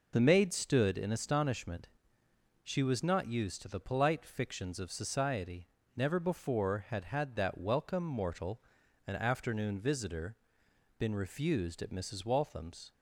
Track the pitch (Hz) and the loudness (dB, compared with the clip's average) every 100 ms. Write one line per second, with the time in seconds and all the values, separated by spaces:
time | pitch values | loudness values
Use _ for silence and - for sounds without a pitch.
0 | _ 120 127 190 202 - - 139 101 98 | _ 4 8 8 6 0 2 4 4 2
1 | 101 113 - 147 147 113 - 85 - _ | -2 -2 0 2 2 -2 -4 -8 -10 _
2 | _ _ _ _ _ _ - - 135 127 | _ _ _ _ _ _ -4 0 2 2
3 | 165 190 113 117 98 - - 98 - 131 | 2 0 2 0 0 -4 -8 -8 -2 2
4 | 147 160 - - 123 - 92 90 90 - | 4 2 -6 -6 -6 -4 -6 -6 -8 -6
5 | 107 - 139 120 90 87 - _ _ - | -4 0 0 0 -4 -10 -14 _ _ -2
6 | 139 180 170 165 - 117 95 104 - 107 | 0 2 0 -2 0 2 2 0 -2 -6
7 | - 143 143 107 95 - 90 135 - 185 | -2 -4 -2 0 0 0 0 0 0 -4
8 | 170 123 92 80 87 113 _ _ _ _ | -2 -2 -2 -2 -6 -6 _ _ _ _
9 | - 98 117 127 - 107 104 101 117 143 | -8 -2 0 0 -2 -2 -2 -2 -2 -2
10 | 101 82 87 113 _ _ _ _ _ _ | -4 -4 -6 -10 _ _ _ _ _ _
11 | 113 104 95 - 156 135 85 - 104 95 | -2 0 -4 -2 0 2 0 -4 -6 -6
12 | - 98 107 131 151 - 82 - - _ | -6 -8 -2 0 0 -6 -10 -12 -18 _